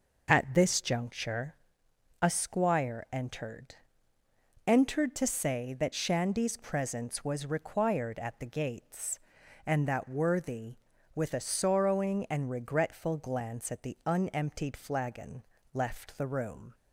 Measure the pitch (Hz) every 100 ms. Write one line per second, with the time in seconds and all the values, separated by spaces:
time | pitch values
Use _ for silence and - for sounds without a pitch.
0 | _ _ - 151 135 131 180 - - 120
1 | 120 - - 113 139 - _ _ _ _
2 | _ _ 175 - - 185 180 165 127 113
3 | - 131 127 - 113 113 131 - _ _
4 | _ _ _ _ _ - - 233 269 -
5 | 294 - 262 - 147 123 123 131 151 -
6 | - 170 185 202 233 - - 147 131 120
7 | 120 - 147 143 139 156 - - 220 180
8 | 117 110 117 - 123 151 147 117 _ -
9 | - - - _ - - - 156 139 131
10 | - 135 165 180 151 117 113 123 _ _
11 | _ - 156 131 - - 190 190 196 196
12 | 196 196 - 147 131 123 120 147 160 -
13 | 165 160 127 127 113 117 - 123 127 -
14 | - 175 190 143 147 - 143 - - 139
15 | 123 113 - 135 - _ _ 131 123 -
16 | - - 135 135 110 - - - _